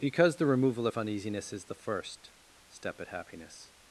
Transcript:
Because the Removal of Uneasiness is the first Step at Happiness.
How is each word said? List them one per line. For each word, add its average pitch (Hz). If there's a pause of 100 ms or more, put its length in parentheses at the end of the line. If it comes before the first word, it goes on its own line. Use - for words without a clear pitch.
Because 156
the 160
Removal 127
of 113
Uneasiness 104
is 101
the 98
first - (380)
Step -
at 87
Happiness. 85 (200)